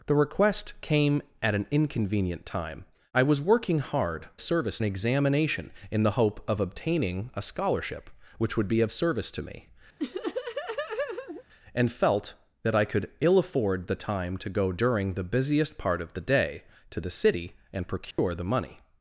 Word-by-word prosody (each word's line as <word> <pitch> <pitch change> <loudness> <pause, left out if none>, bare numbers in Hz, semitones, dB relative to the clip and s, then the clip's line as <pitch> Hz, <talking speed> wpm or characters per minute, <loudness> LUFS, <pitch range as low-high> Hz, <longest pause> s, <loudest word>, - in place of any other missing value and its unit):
The 145 - +4
request 205 +8 +3
came 145 -2 +3 0.2
at 105 -2 +2
an 100 0 -1
inconvenient 105 - 0
time. - - -6 0.3
I 125 - +6
was 145 +1 +4
working 195 0 +3
hard 85 - -2
service 160 +4 +1
an 115 - 0
examination 140 +9 +1 0.2
in 110 0 +1
the 105 -2 +4
hope 105 -1 +1
of 105 -1 0
obtaining 105 - -2
a 100 - -4
scholarship - - -1 0.3
which 115 0 -1
would 110 -3 +2
be 115 +4 +3
of 110 -1 +2
service 165 +9 +1
to - - -6
me, - - -14 2.1
and 120 -1 +2
felt 105 -4 +1 0.3
that 110 -1 +1
I 105 - +6
could 105 -2 -2
ill 175 +6 +7
afford 100 - 0
the 95 - 0
time 95 -1 -4
to 105 - -7
go 95 -1 +1
during 100 -1 +1
the 95 - -4
busiest 145 - +1
part 90 0 0
of 85 - -9
the - - -6
day - - +1 0.3
to - - -5
the - - -6
city 85 0 +2 0.2
and - - -5
procure - - -2
the - - -7
money. - - -2
115 Hz, 165 wpm, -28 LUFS, 95-145 Hz, 2.1 s, ill